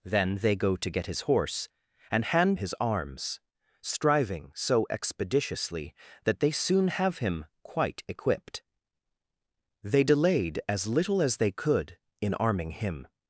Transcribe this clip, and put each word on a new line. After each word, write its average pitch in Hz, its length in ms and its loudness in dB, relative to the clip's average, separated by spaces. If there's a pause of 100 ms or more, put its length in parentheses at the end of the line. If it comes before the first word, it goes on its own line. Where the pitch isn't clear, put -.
Then 95 340 0
they 104 180 4
go 95 200 2
to 90 140 -4
get - 160 -2
his - 160 -6
horse, - 480 0 (400)
and 110 160 0
hand 175 340 2
his 92 260 -4
arms, 85 600 -4 (420)
striving 98 720 0
so 117 360 2
expeditiously - 1040 -4 (300)
that 110 160 0
they 151 120 4
soon 190 380 2
have 185 280 -2
him 85 280 -2 (180)
quite - 440 -4
equipped. - 540 -2 (1200)
They 135 200 2
delayed 143 640 2
as 101 200 -2
little 180 340 0
as 131 160 0
they 104 140 2
could 117 460 -2 (240)
in 101 140 0
arming 92 360 0
him. 76 360 -6 (220)